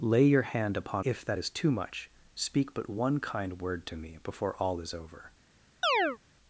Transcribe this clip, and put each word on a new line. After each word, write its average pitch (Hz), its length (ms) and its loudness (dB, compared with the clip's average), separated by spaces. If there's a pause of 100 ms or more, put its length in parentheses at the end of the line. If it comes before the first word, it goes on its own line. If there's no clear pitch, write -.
Lay 117 200 6
your 139 180 8
hand 107 360 0
upon 95 280 -4
if 123 220 -2
that 107 160 -2
is - 140 -6
too - 180 2
much, - 400 -2 (240)
speak - 400 0
but - 160 -6
one 127 300 0
kind 92 420 -4
word 90 240 -4
to 85 100 -8
me 80 280 -10
before 98 320 -2
all 92 240 0
is 82 120 -8
over! 82 380 -12 (1200)